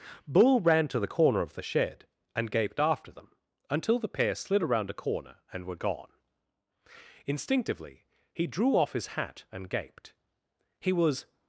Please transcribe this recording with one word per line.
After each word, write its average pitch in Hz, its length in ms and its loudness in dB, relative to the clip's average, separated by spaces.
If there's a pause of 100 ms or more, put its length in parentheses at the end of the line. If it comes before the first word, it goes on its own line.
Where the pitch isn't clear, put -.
(260)
Bull 220 340 6
ran 160 280 4
to 123 100 -2
the 101 80 0
corner 127 340 4
of 85 120 -4
the - 80 -8
shed - 440 -2 (300)
and 113 160 -4
gaped 110 280 -2
after 151 320 -2
them - 200 -20 (380)
until 190 300 0
the 214 100 -4
pair 107 260 0
slid 196 280 -2
around 113 260 0
a - 60 -8
corner 76 420 -6 (140)
and 92 140 -8
were 87 100 -6
gone. 87 340 -4 (1160)
Instinctively 139 800 -4 (280)
he 170 140 -2
drew 226 300 2
off 160 180 2
his 117 140 -4
hat - 440 -8
and 95 180 -10
gaped. - 440 -8 (680)
He 185 140 0
was 165 320 2 (240)